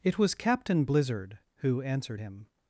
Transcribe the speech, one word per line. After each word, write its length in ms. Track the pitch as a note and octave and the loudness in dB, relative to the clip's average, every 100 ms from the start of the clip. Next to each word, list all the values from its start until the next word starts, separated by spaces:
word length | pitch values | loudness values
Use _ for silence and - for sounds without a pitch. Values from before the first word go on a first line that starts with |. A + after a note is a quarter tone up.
It 140 | F#3 F3+ | 0 2
was 160 | G3+ | 2
Captain 500 | - A3 B3+ - E3+ | 2 0 0 2 2
Blizzard 540 | C3 D3 C3 A2 F#2+ G#2+ _ _ | 4 2 2 -4 -8 -16 _ _
who 240 | C3+ B2 | 0 0
answered 400 | C3+ C3+ - G#2+ | -2 -4 -4 -10
him. 300 | G#2+ G2 A2 _ | -10 -12 -18 _